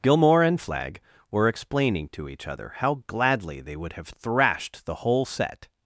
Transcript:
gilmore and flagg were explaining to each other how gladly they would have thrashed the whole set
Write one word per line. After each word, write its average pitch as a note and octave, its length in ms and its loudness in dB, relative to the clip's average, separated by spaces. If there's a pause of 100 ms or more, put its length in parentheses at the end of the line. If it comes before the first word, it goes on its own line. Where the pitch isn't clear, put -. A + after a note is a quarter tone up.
gilmore D#3 420 6
and E3 160 2
flagg C2+ 400 -6 (300)
were G#2+ 180 2
explaining A2+ 600 0
to D2+ 180 -10
each C#2 200 -12
other B1 300 -10
how C3+ 300 -2
gladly G#2+ 540 0
they D2 140 -10
would D#2+ 180 -8
have D#2+ 140 -12
thrashed - 760 0
the D#2+ 100 -4
whole B2+ 300 2
set - 420 -6 (180)